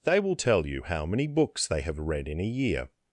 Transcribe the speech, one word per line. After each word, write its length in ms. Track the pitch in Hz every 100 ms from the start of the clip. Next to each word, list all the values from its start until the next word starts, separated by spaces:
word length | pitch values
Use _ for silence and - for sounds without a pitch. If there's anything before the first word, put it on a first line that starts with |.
They 160 | - 190
will 160 | 196
tell 320 | 180 123 101
you 180 | 73 67
how 220 | - 82
many 220 | 78 113 151
books 400 | 147 143 - -
they 140 | 78
have 180 | 69 76
read 300 | 78 76 71
in 100 | 78
a 160 | 104
year. 340 | 123 131 67 64 _ _